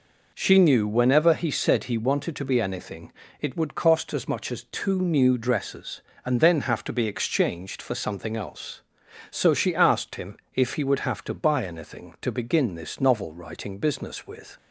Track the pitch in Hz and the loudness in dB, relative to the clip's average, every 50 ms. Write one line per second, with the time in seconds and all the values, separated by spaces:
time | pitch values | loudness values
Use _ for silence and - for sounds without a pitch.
0 | _ _ _ _ _ _ _ - - - 190 190 180 160 135 113 104 104 104 117 | _ _ _ _ _ _ _ -6 2 6 6 8 8 8 6 4 4 2 2 4
1 | 120 127 135 151 156 170 156 - 180 165 - - - - 135 113 - - 120 113 | 4 6 4 6 6 4 2 2 0 -4 -4 0 2 2 2 2 2 -2 -2 0
2 | 110 127 143 143 - 170 147 - 139 135 131 120 104 95 95 90 - - 98 82 | 0 0 0 0 -2 -6 -6 -6 -2 0 0 0 0 0 -4 -8 -8 -10 -12 -12
3 | - - _ - - - - _ - 139 - 170 160 147 - - - 165 165 - | -12 -16 _ -20 -20 -20 -10 _ -6 -4 -2 -2 -4 -4 -4 2 4 4 4 4
4 | - - - 135 - - 131 110 - - 123 - - _ - - - 196 196 185 | 2 -6 -6 -6 -2 -4 -6 -4 -4 -6 -8 -8 -8 _ -10 -4 -2 -2 0 0
5 | 185 175 165 143 127 127 127 120 113 123 120 98 - - - 82 - - - - | 0 2 4 4 6 4 4 2 2 0 0 0 0 -6 -14 -12 -14 -14 -16 -16
6 | _ _ _ - _ 127 127 120 151 170 175 151 110 127 120 107 - - 117 120 | _ _ _ -10 _ -2 2 4 4 4 4 4 0 0 -2 -2 -2 -4 -2 0
7 | 113 107 101 - - - - - 180 139 - 85 92 95 - - - - 123 - | -2 -2 -2 -6 -6 -4 0 0 0 0 0 -6 -10 -12 -12 -14 -8 -8 -8 -4
8 | - 123 104 92 - 110 110 113 92 73 - - - - - - _ _ _ _ | -4 -4 -6 -4 -4 -4 -4 -4 -6 -8 -10 -12 -14 -14 -16 -16 _ _ _ _
9 | _ _ - - - - - - - 170 151 - - 190 160 160 180 151 120 - | _ _ -20 -20 -20 -14 -8 2 2 2 4 4 0 0 2 4 4 4 4 0
10 | - _ - - 90 95 104 - _ _ _ - 127 - - - 139 135 139 131 | -2 _ -10 -10 -10 -10 -12 -16 _ _ _ 0 0 0 0 -4 0 0 0 0
11 | - 135 107 - - - 107 95 - 156 151 135 104 90 82 82 80 - - - | 0 -4 -4 -4 -6 -8 -6 0 0 0 0 0 -2 -4 -8 -10 -12 -12 -14 -16
12 | 87 87 - _ - 139 107 127 117 123 - 160 139 104 87 82 82 - - - | -16 -16 -16 _ -6 -4 -4 -4 -4 0 0 2 2 0 -2 -6 -10 -10 -4 0
13 | 135 135 120 104 98 80 78 87 85 80 80 - - 104 98 98 127 156 135 - | 2 2 2 2 -2 -10 -10 -12 -12 -12 -12 -8 -8 -8 -6 -2 -2 -2 -2 -2
14 | 113 87 - - - - - - - - - _ _ _ | -8 -10 -10 -12 -12 -12 -14 -14 -14 -18 -20 _ _ _